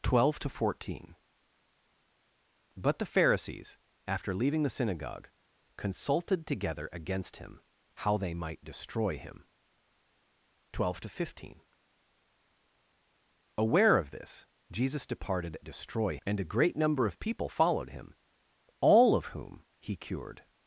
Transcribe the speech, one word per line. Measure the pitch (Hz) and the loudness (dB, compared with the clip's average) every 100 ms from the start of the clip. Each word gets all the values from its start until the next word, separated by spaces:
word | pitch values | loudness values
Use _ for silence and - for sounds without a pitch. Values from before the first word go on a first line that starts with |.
Twelve | - 123 135 151 | 4 4 4 2
to | 147 | -6
fourteen | - 202 - - 85 - - _ _ _ _ _ _ _ _ _ _ _ _ _ _ _ | 0 0 0 -6 -8 -10 -20 _ _ _ _ _ _ _ _ _ _ _ _ _ _ _
But | - 135 151 | -2 0 0
the | |
Pharisees | 208 190 151 101 - - 95 - _ _ | 0 4 6 4 0 -8 -12 -18 _ _
after | - 95 - | -6 -4 -2
leaving | 95 131 156 | 0 2 2
the | 143 | 0
synagogue | - 117 85 67 50 - _ _ _ _ - | 0 0 0 -4 -8 -14 _ _ _ _ -6
consulted | 104 - - 151 - 180 | -6 -4 0 0 0 -2
together | 160 120 90 78 76 | -2 -2 -2 -4 -6
against | 90 78 95 - - | -8 -4 -4 -4 -10
Him, | 50 52 _ _ _ - | -14 -14 _ _ _ -4
how | 104 104 | 0 2
they | 92 | 0
might | 85 80 80 | -4 -6 -6
destroy | - - - 113 104 73 | -10 -12 -6 -2 0 -2
Him. | - - - _ _ _ _ _ _ _ _ _ _ _ _ | -8 -16 -20 _ _ _ _ _ _ _ _ _ _ _ _
Twelve | - 95 92 | -2 0 -2
to | 107 | -10
fifteen | - 170 - - - _ _ _ _ _ _ _ _ _ _ _ _ _ _ _ _ _ _ _ - | -6 -8 -8 -16 -18 _ _ _ _ _ _ _ _ _ _ _ _ _ _ _ _ _ _ _ 0
Aware | 110 151 220 123 | 4 6 6 4
of | 71 | 2
this, | - - - - _ _ | -10 -12 -14 -18 _ _
Jesus | 92 131 143 - | -2 0 0 -4
departed | - - 92 85 80 | -6 -2 -2 -2 -8
destroy; | - - - 117 104 71 - | -10 -12 -6 0 0 0 -2
and | 104 | -2
a | 82 | 0
great | 107 170 139 | 2 2 2
number | 156 143 110 | 0 2 0
of | - | 0
people | 214 226 73 | -6 -4 -6
followed | - 165 123 64 | 2 2 2 -4
Him, | 62 50 - _ _ _ _ _ _ | -10 -14 -20 _ _ _ _ _ _
all | 143 208 247 113 | 6 8 8 4
of | - | 0
whom | 76 50 50 _ _ | -10 -10 -14 _ _
He | - 98 | -8 -8
cured. | - 82 52 53 _ _ | -4 -6 -6 -14 _ _